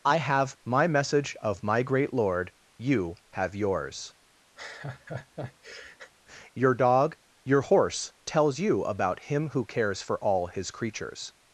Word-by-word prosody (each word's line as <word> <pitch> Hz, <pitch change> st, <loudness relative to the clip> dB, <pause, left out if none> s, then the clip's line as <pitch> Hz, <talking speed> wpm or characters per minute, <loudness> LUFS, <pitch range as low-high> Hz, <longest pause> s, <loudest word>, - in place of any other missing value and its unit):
I 145 Hz, +3 st, +5 dB
have 135 Hz, -3 st, +1 dB
my 125 Hz, +7 st, +4 dB
message 145 Hz, -2 st, +1 dB
of 105 Hz, -4 st, -2 dB
my 110 Hz, +3 st, +2 dB
great 135 Hz, +2 st, +1 dB
Lord, 90 Hz, -6 st, 0 dB, 0.3 s
you 115 Hz, -9 st, 0 dB, 0.2 s
have -, -, -3 dB
yours. 100 Hz, -1 st, -4 dB, 2.4 s
Your 130 Hz, +1 st, +3 dB
dog, 130 Hz, +5 st, +4 dB, 0.3 s
your 140 Hz, +1 st, +4 dB
horse 125 Hz, -, +2 dB
tells 150 Hz, -2 st, +2 dB
you 205 Hz, +3 st, +1 dB
about -, -, -3 dB
him 145 Hz, +2 st, 0 dB
who 130 Hz, -3 st, -2 dB
cares -, -, -2 dB
for -, -, -3 dB
all 90 Hz, -2 st, +1 dB
his 90 Hz, +1 st, -7 dB
creatures. 115 Hz, -3 st, -8 dB
130 Hz, 130 wpm, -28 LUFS, 105-140 Hz, 2.4 s, I